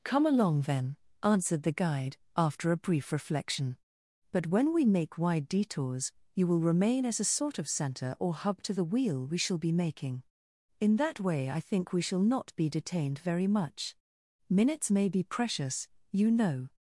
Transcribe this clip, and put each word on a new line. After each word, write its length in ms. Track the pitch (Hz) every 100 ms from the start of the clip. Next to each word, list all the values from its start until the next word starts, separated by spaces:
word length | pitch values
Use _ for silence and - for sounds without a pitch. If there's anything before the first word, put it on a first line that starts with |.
"Come 220 | - 269
along 360 | 311 262 196 147
then," 360 | 139 135 127 143 - -
answered 400 | 208 208 - 160
the 80 | 160
guide, 460 | 151 175 139 131 - _
after 360 | - 160 - 165
a 60 | 170
brief 340 | - 156 -
reflection. 680 | 151 - 147 - - 131 127 _ _ _ _ _
"But 160 | 185 160
when 260 | 196 285
we 100 | 339
make 340 | 247 190 156 -
wide 300 | 175 165 139
detours, 640 | 190 208 - 131 127 - - -
you 140 | - 180
will 120 | 175
remain 460 | 165 170 208 262
as 140 | 254 214
a 120 | 202
sort 280 | - 294 277
of 100 | 151
center 460 | - 143 127 127 -
or 140 | 185
hub 300 | 156 202 190
to 100 | -
the 140 | 196 160
wheel 400 | 233 254 135 131
we 100 | 175
shall 220 | - 175
be 120 | 165
making. 520 | 170 170 - 135 127 - _ _ _ _ _
In 160 | 214
that 240 | 214 311 302
way 300 | 190 151 131
I 100 | 147
think 340 | - 196 180
we 80 | 180
shall 220 | - 185
not 280 | 208 254 -
be 140 | - 156
detained 500 | 160 - 175 139 139
very 280 | 180 170 190
much. 480 | 208 160 - - - _ _ _ _ _
Minutes 400 | 185 247 311 -
may 180 | 196 202
be 160 | 185
precious, 640 | 175 - 240 - 135 - - - _
you 200 | 196 214
know." 400 | 226 202 131 131 _ _